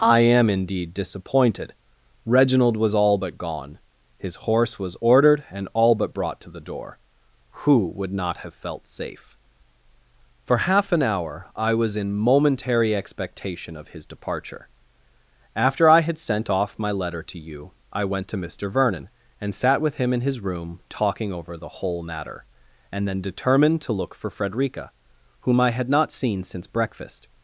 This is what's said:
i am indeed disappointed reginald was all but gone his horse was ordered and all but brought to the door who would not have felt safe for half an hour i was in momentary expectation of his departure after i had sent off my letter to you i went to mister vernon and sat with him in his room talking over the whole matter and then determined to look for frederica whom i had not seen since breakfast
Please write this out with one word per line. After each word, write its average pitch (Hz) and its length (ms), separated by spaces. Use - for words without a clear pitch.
i 117 200
am 117 280
indeed 92 460
disappointed 101 760
reginald 127 500
was 107 200
all 104 240
but 92 200
gone 76 420
his 92 180
horse 113 440
was 90 220
ordered 143 500
and 98 220
all 117 200
but 101 200
brought 87 260
to 85 100
the 82 120
door 69 380
who 123 440
would 95 200
not 90 240
have - 160
felt - 340
safe - 480
for 123 100
half 190 380
an 156 80
hour 87 520
i 110 200
was 110 240
in 101 180
momentary 123 800
expectation 95 800
of 78 140
his 78 160
departure - 640
after 131 360
i 160 100
had 160 180
sent 110 320
off 101 300
my 104 120
letter 87 320
to - 140
you 76 340
i 101 140
went 95 240
to 104 80
mister 92 320
vernon 104 400
and 104 160
sat 131 280
with 151 140
him 127 180
in 120 80
his 131 180
room 85 480
talking 104 460
over 85 240
the 78 180
whole 87 280
matter 80 420
and 101 160
then 95 140
determined 139 600
to - 100
look 92 220
for - 160
frederica 101 640
whom 123 180
i 123 120
had 120 180
not 151 240
seen 101 300
since - 240
breakfast - 600